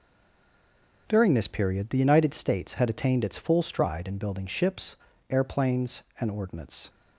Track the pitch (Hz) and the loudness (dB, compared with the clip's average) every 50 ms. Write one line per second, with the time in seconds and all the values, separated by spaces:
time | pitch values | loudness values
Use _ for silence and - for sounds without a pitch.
0 | _ _ _ _ _ _ _ _ _ _ _ _ _ _ _ _ _ _ _ _ | _ _ _ _ _ _ _ _ _ _ _ _ _ _ _ _ _ _ _ _
1 | _ _ 110 107 120 208 139 117 101 - - - 101 95 92 98 101 110 - 131 | _ _ 4 4 6 6 4 4 2 0 -2 0 0 0 0 -2 -2 -2 0 2
2 | 135 139 147 160 156 143 - - - - 113 92 - - - - 127 113 113 - | 4 6 6 6 6 4 -2 -2 0 0 -2 0 -2 -6 -2 0 0 0 0 -2
3 | - 131 127 127 113 95 - - - - 165 170 165 - - - - 87 80 82 | 0 0 2 2 0 -2 -6 -6 0 2 2 2 2 -2 -2 -2 -2 -2 -2 -6
4 | 90 95 98 98 107 104 95 98 95 95 - - 175 190 185 - - - - _ | -6 -6 -6 -4 -4 -4 -4 -6 -6 -6 -2 0 -2 0 0 -2 -4 -4 -4 _
5 | _ _ _ _ _ _ 135 131 131 131 - 143 135 131 127 127 127 123 - - | _ _ _ _ _ _ -2 -2 0 0 -2 0 0 0 0 0 -2 -2 -4 -6
6 | _ _ _ - 120 107 101 104 98 92 - 82 78 - - - - - _ _ | _ _ _ -6 -4 -4 -4 -4 -6 -6 -8 -12 -8 -6 -8 -8 -8 -10 _ _
7 | _ _ _ | _ _ _